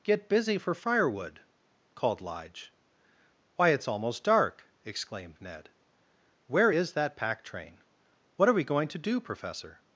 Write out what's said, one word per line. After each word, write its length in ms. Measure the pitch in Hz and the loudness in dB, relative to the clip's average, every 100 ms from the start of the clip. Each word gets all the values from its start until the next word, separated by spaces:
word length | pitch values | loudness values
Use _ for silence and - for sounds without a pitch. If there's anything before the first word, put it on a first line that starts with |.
"Get 260 | - 208 202 | 2 0 2
busy 280 | 208 220 202 | 0 2 -2
for 160 | - | -2
firewood," 680 | 170 233 240 160 101 82 76 _ _ _ _ _ | -4 0 2 2 0 -8 -14 _ _ _ _ _
called 280 | - 120 98 | -2 -2 -2
Lige. 520 | 90 82 82 - - _ _ _ _ _ _ _ _ | -6 -10 -12 -18 -20 _ _ _ _ _ _ _ _
"Why, 160 | - 175 | 2 4
it's 180 | 143 - | 4 0
almost 360 | 104 117 117 | -2 -2 -2
dark," 440 | - 220 110 - - _ | 2 4 4 -2 -20 _
exclaimed 560 | 107 101 - 104 87 78 | -12 -10 -10 -12 -12 -16
Ned. 300 | 92 80 - _ _ _ _ _ _ _ _ | -14 -14 -18 _ _ _ _ _ _ _ _
"Where 240 | 147 226 | 2 4
is 240 | 160 175 | 2 -2
that 240 | - 147 - | -4 -4 -4
pack 260 | 113 110 | -6 -6
train? 380 | - 92 80 85 _ _ _ _ _ | -8 -14 -14 -20 _ _ _ _ _
What 120 | - 202 | 2 4
are 60 | |
we 100 | 214 | 4
going 260 | 139 143 151 | 0 0 -2
to 100 | 170 | -6
do, 200 | 202 247 | -4 -4
Professor?" 600 | - 104 92 - 80 - _ | -6 -10 -8 -10 -16 -20 _